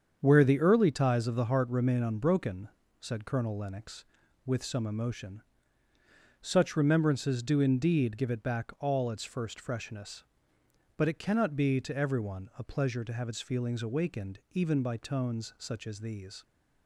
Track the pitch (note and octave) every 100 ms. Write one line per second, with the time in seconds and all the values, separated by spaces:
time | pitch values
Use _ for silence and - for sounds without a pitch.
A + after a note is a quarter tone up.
0 | _ _ C3+ D3 C3 C#3 E3 A3+ G3 -
1 | C3 A#2+ A#2 A#2 A2+ C3+ B2 B2 B2 B2
2 | A#2 G#2+ C#3 F#3+ - F#2 G2+ _ _ _
3 | - A2 G#2+ C3+ A2+ G#2 G2+ G2 - -
4 | _ _ _ _ - B2+ - C3+ A2 G#2+
5 | A#2+ A#2 G2+ G#2 _ _ _ _ _ _
6 | _ _ _ _ - F#3 E3+ D#3 D3 D#3+
7 | D#3 C3+ C#3 B2 A#2+ D3 C3+ C3 D#3+ E3
8 | A#2+ G#2+ B2+ A#2 B2+ A#2 - - C#3+ C#3
9 | B2 A2 - C3 A2+ - - A#2+ - G#2+
10 | G2+ - _ _ _ _ _ _ _ -
11 | D3+ D#3 - A3 G#3 C#3+ C#3+ C3 - C3+
12 | C#3+ C3 G#2 F#2+ F#2+ - A#2 - C3+ A#2+
13 | A2+ A#2 A#2+ A#2 - B2 A#2+ A#2+ A2+ C3+
14 | F3 - F#2+ F#2+ _ F3+ E3+ C#3+ B2 A2+
15 | - C#3 B2 A2+ A2 _ - A2+ A2+ G#2
16 | A2+ G#2 F#2+ - _ _ _ _